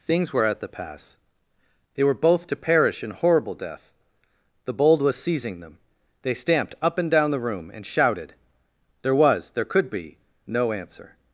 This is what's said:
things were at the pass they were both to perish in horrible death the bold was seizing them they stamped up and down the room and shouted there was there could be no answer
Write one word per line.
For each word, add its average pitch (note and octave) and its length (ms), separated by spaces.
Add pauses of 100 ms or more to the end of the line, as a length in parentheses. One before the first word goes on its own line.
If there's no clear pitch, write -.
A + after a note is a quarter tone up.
things E3+ 280
were A#2+ 120
at G#2+ 140
the G2+ 80
pass D#2+ 500 (760)
they C3+ 80
were C#3 100
both E3+ 340
to - 80
perish D#3 480
in A2 80
horrible A#2+ 420
death E2 380 (760)
the B2+ 80
bold D3 280
was C#3 200
seizing A#2 380
them E2 180 (440)
they B2+ 120
stamped C#3 480
up E3 160
and E3+ 120
down D3+ 220
the C#3 80
room G2 340
and G#2 120
shouted A2 480 (680)
there C3+ 140
was C3+ 360
there A2+ 140
could F#3 240
be E2 280 (280)
no A#2 260
answer - 440 (180)